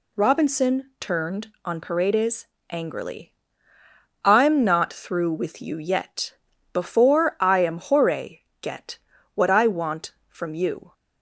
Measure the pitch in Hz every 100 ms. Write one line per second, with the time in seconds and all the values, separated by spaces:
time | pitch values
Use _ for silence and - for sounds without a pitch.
0 | _ - 220 277 294 - 254 262 262 _
1 | - 170 160 196 214 _ - 165 - 175
2 | 190 214 226 - - _ _ 170 165 113
3 | 87 - 170 _ _ _ _ _ _ _
4 | _ _ 196 220 285 302 220 175 170 -
5 | - 175 170 160 156 - - 160 156 185
6 | - - - _ _ _ _ 175 175 -
7 | 247 294 330 - 185 190 170 165 - 294
8 | 220 139 - - _ _ - 135 - -
9 | _ _ _ - 180 196 233 175 165 160
10 | - _ _ - 165 160 175 - 170 _
11 | _ _